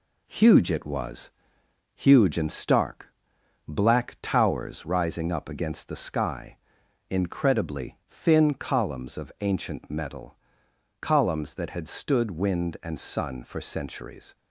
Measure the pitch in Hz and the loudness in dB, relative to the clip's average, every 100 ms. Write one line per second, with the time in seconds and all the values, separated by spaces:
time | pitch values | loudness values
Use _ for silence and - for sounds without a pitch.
0 | _ _ _ - 226 160 85 80 76 71 | _ _ _ 4 8 8 6 -2 -2 -4
1 | 58 60 - _ _ _ _ _ _ _ | -4 -10 -16 _ _ _ _ _ _ _
2 | 135 139 95 78 78 - - 127 67 - | 6 8 6 2 -2 -4 0 2 2 -8
3 | - _ _ _ _ _ - 78 104 120 | -20 _ _ _ _ _ -8 0 4 2
4 | - - - 131 107 69 53 55 78 90 | 0 -12 -2 2 2 0 -6 -12 -2 0
5 | 85 85 82 82 - 76 80 76 - 78 | 0 -2 -4 -4 -6 -6 -4 -6 -10 -10
6 | - 127 98 64 55 - _ _ _ _ | -6 -4 -2 -4 -12 -20 _ _ _ _
7 | _ 92 87 - 135 117 80 71 60 _ | _ -2 -2 0 2 2 0 -6 -8 _
8 | _ - - 156 151 139 - 131 95 67 | _ -4 4 6 4 0 -2 0 0 -4
9 | 65 - 73 - 101 95 - 71 - 76 | -8 -8 -10 -4 -2 -2 -4 -8 -6 -6
10 | 71 65 60 _ _ _ _ _ _ _ | -6 -8 -14 _ _ _ _ _ _ _
11 | - 151 104 80 73 - 85 90 78 - | 0 2 2 -2 -4 -6 -6 -6 -8 -10
12 | - 131 113 80 98 87 87 82 82 78 | -2 0 0 -2 0 0 -2 -4 -8 -8
13 | - - 73 64 60 80 - 80 73 - | -6 -6 -4 -8 -8 -10 -6 -6 -6 -10
14 | 58 - - _ _ | -14 -14 -20 _ _